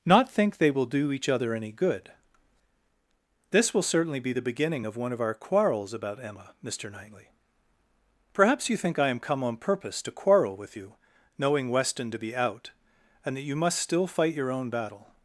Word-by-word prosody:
Not 205 +9 +8
think 210 -5 +1
they 155 -3 +5
will 135 -2 0
do 140 +3 0
each 135 +1 -3
other 125 -3 +1
any 110 -1 -6
good! 180 +12 -2 1.4
This 225 +4 +5
will 200 - +2
certainly 165 -5 +1
be 125 0 -3
the 125 - -2
beginning 125 +1 -2
of 110 0 -7
one 120 +1 -4
of 120 - -5
our 110 -2 -1
quarrels 115 - +1
about 105 +1 -8
Emma, 100 -3 -14
Mister 110 - -7
Knightley." 105 0 -19 1.0
"Perhaps 235 +9 +5
you 225 - +1
think 180 -4 -2
I 140 -2 +4
am 125 -2 -2
come 140 +1 -3
on 120 -2 -2
purpose 195 - -3
to - - -8
quarrel 195 - +4
with 100 0 -13
you, 100 +3 -14 0.4
knowing 140 -2 +1
Weston 130 -1 0
to 115 - -6
be 110 +2 -8
out, 125 -5 -2 0.5
and 140 - -4
that 140 +2 -8
you 140 - -3
must 170 +2 +2
still 175 +2 +1
fight 165 -2 0
your 135 -4 -2
own 130 -1 -4
battle." 110 -3 -7
130 Hz, 195 wpm, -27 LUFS, 115-165 Hz, 1.4 s, Not